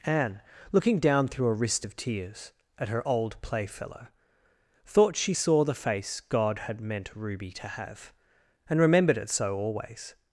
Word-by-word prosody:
Anne, 140 Hz, -, 0 dB, 0.3 s
looking 205 Hz, +1 st, +4 dB
down 140 Hz, -3 st, +4 dB
through 130 Hz, 0 st, -2 dB
a 115 Hz, -, +3 dB
wrist 115 Hz, +1 st, 0 dB
of 105 Hz, -2 st, -11 dB
tears, 105 Hz, -4 st, -7 dB, 0.2 s
at -, -, -5 dB
her 115 Hz, +3 st, -3 dB
old 115 Hz, -4 st, -1 dB
playfellow, 105 Hz, -4 st, -7 dB, 0.8 s
thought 210 Hz, -4 st, +5 dB
she 190 Hz, -, +1 dB
saw 155 Hz, -3 st, +4 dB
the 150 Hz, -1 st, -1 dB
face 100 Hz, -4 st, -3 dB
God 110 Hz, -5 st, 0 dB
had 115 Hz, -2 st, -8 dB
meant 105 Hz, -3 st, -7 dB
Ruby 100 Hz, -3 st, -8 dB
to -, -, -11 dB
have, -, -, -11 dB, 0.6 s
and 155 Hz, -, +2 dB
remembered 165 Hz, -3 st, +6 dB
it 105 Hz, 0 st, -8 dB
so 100 Hz, -2 st, 0 dB
always. 105 Hz, +1 st, -7 dB
115 Hz, 165 wpm, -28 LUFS, 105-150 Hz, 0.8 s, remembered